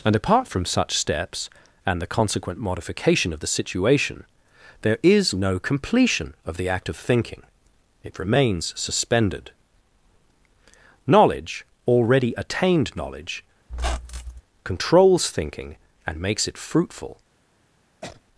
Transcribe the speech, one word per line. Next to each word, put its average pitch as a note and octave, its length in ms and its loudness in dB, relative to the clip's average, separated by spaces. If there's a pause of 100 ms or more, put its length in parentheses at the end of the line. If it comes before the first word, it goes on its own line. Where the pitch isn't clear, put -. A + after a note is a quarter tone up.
And G#2+ 100 4
apart A#3 320 2
from F2+ 180 -4
such - 320 -2
steps - 520 -4 (360)
and F2 160 0
the - 60 -6
consequent G2+ 520 -2
modification F#2 760 -2
of D2+ 60 -10
the - 80 -6
situation, - 760 0 (580)
there A2 220 2
is G3 300 6
no F#2+ 260 0
completion C#3+ 760 0 (120)
of E2 120 -8
the F#2 120 -2
act F#2 200 -2
of F2 80 -6
thinking. - 460 -2 (600)
It - 160 -14
remains G#2 560 0
suspended. - 760 -2 (1600)
Knowledge, B2 580 4 (220)
already B2 500 4
attained E3+ 580 0
knowledge, C#2+ 480 -10 (1200)
controls F3+ 680 4
thinking C#2+ 480 -8 (280)
and E2 160 -6
makes G2+ 260 -2
it F2 100 -10
fruitful. - 600 -4 (1200)